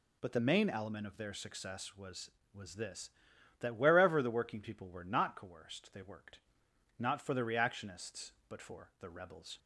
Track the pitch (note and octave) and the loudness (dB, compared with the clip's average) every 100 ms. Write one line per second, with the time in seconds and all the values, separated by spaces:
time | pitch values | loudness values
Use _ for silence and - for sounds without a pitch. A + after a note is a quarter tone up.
0 | _ _ B2 A#2+ A#2+ F#3 G#3 A2 G#2+ G#2+ | _ _ -2 0 4 4 4 0 -4 -6
1 | G#2 G2 G#2 G2 G#2 - F#2+ F#2+ - G2 | -8 -8 -8 -8 -12 -10 -10 -10 0 0
2 | F#2+ F2 - _ _ G2+ F#2+ F#2 G#2+ F2+ | 0 -8 -12 _ _ -14 -12 -4 -4 -6
3 | - _ _ _ - _ A#2+ A2+ C#3+ E3+ | -12 _ _ _ -20 _ -4 6 8 10
4 | F#3 D#3 B2 A#2 A#2 A2 G#2 G#2 F#2+ F2 | 8 6 2 0 -2 -6 -10 -10 -10 -10
5 | F2 B2 F3 - F#2+ E2 D2+ - - G2+ | -2 0 0 -4 -16 -18 -16 -16 -14 -16
6 | F#2+ D#2+ - - _ _ _ _ _ - | -14 -16 -18 -20 _ _ _ _ _ -4
7 | A#2+ C#3+ - B2+ A#2 A2+ A#2+ - G#2 F2+ | -2 0 -2 -2 2 4 2 2 -10 -12
8 | - - - _ _ - - F#2+ G#2 _ | -14 -12 -16 _ _ -14 -12 -14 -16 _
9 | F#2 F2 F2+ D#2+ - - | -12 -10 -12 -12 -14 -14